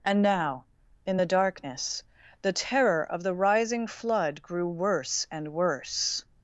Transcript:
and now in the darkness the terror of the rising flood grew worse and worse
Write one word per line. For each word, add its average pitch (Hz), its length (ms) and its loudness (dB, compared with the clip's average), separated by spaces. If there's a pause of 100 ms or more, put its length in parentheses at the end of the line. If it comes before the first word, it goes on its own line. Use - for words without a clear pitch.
and 202 180 4
now 175 440 2 (400)
in 190 120 0
the 185 100 4
darkness 180 760 -2 (380)
the 196 120 0
terror 226 500 2
of 175 200 -6
the 190 100 -2
rising 220 540 2
flood 190 540 -2
grew 175 260 -4
worse 175 640 -2
and 156 240 -8
worse 160 720 -2 (200)